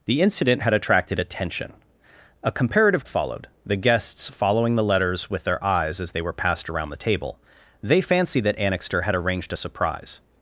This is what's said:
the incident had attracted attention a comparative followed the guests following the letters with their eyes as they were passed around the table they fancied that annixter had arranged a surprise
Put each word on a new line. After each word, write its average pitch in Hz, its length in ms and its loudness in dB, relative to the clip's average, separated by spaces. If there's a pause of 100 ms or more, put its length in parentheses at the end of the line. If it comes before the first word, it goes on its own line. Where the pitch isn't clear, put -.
the 131 160 2
incident 143 420 4
had 113 100 4
attracted 98 460 2
attention - 540 -6 (720)
a 127 80 0
comparative 180 560 2
followed 67 400 -4 (180)
the 101 100 0
guests 110 540 0
following 117 460 2
the 113 80 2
letters 95 460 0
with 95 140 -4
their 90 200 -2
eyes 87 360 0
as 87 120 -6
they 87 100 -4
were 82 120 -4
passed - 340 -2
around 78 220 -6
the 73 60 -12
table 92 420 -4 (440)
they 156 200 2
fancied 175 420 0
that 104 140 0
annixter 95 440 -2
had 98 120 -2
arranged 90 400 -2
a 90 40 -4
surprise - 680 -6 (200)